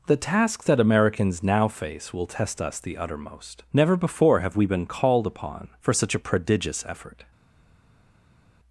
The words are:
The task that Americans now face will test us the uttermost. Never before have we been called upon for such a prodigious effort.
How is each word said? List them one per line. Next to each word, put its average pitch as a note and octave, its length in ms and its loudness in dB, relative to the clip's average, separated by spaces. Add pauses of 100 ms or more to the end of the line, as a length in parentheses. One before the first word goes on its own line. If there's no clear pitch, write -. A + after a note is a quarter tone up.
The D3 100 4
task G#3+ 460 -2
that C#3+ 160 4
Americans G#2+ 640 4
now G#2 240 4
face - 460 -8
will F2+ 140 -4
test - 340 -6
us D#2 180 -6
the E2+ 180 -10
uttermost. D#2 720 -12
Never D#3 240 4
before D#3+ 440 2
have F#2 180 -2
we G#2 100 4
been F2+ 200 -2
called B2 400 0
upon - 420 -10 (100)
for - 140 -2
such - 220 -2
a G#2+ 40 -2
prodigious - 680 -2
effort. - 400 -14 (1500)